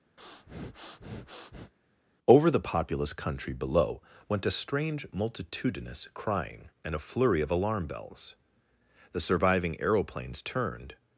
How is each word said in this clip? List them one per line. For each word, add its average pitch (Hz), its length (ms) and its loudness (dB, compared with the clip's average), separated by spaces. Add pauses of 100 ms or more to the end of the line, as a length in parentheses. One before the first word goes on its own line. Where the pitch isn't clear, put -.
(2250)
Over 151 240 10
the 120 100 2
populous 76 540 -2
country 69 400 -6
below 67 480 0 (260)
went 104 180 -2
a 107 60 2
strange 147 600 -4
multitudinous 90 1000 -4
crying 64 560 -6 (140)
and 80 100 -4
a 78 60 -4
flurry 117 420 2
of 73 100 -2
alarm 92 360 0
bells... 53 480 -10 (760)
The 87 100 -2
surviving 90 600 2
aeroplanes 73 640 -2
turned 67 520 -6 (220)